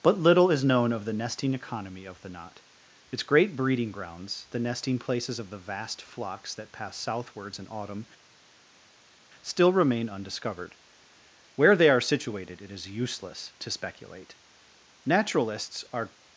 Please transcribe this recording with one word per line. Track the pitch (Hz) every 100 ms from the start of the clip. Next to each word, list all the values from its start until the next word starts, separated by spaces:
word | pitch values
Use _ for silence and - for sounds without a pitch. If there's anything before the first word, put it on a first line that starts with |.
But | 170 208
little | 165 175 180
is | 147
known | 135 127 120
of | 117
the | 104
nesting | 107 117 - 135
economy | 131 - 113 98 92
of | 95 90
the | 98
Knot. | 90 87 - _ _ - - _
Its | 123
great | - 147 202
breeding | 139 131 127 113
grounds, | 101 90 85 98 - -
the | 120
nesting | 120 123 - 127
places | - 123 123 117
of | 98
the | 101
vast | 90 98 110 -
flocks | - - 104 101 -
that | - 110
pass | - 101 -
southwards | - 113 120 110 101 98
in | 95
autumn, | 110 101 101 117 - _ _ _ _ _ _ _ _ _ _ _ -
still | - - 180
remain | 185 147 117 113
undiscovered. | 98 95 - 113 87 90 - _ _ _ _ - _ _ -
Where | 156 190
they | 160
are | 127
situated | - - - 104 87 90
it | 98
is | 98 95
useless | 104 123 - 92 - - -
to | -
speculate. | - 95 - 98 90 92 - _ _ _ _ _ _ 127
Naturalists | 180 208 165 110 107 - - -
are | 120 107 _ _